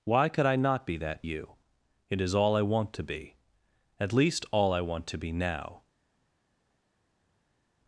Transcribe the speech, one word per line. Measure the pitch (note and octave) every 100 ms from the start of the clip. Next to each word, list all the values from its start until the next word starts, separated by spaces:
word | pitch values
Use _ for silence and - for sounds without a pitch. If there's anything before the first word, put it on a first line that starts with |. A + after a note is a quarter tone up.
Why | - A#2+ D#3
could | D#3 C#3
I |
not | C3 C3+ C3 -
be | E2
that | D#2+ D#2
you? | D#2+ D#2 - - _ _ _ _ _
It | G2
is | F#2 G2+
all | G#2 G#2+
I |
want | G2+ A2 G#2+
to | -
be. | D#2 D2+ - _ _ _ _ _ _ _
At | G2+
least | A#2+ D#3+ - -
all | G#2+ G2
I | F2+
want | F2 E2 D#2+
to | E2+
be | E2
now. | E2+ F2+ D#2 - - _ _ _ _ _ _ _ _ _ _ _ _ _ _ _ _ _ _ _ _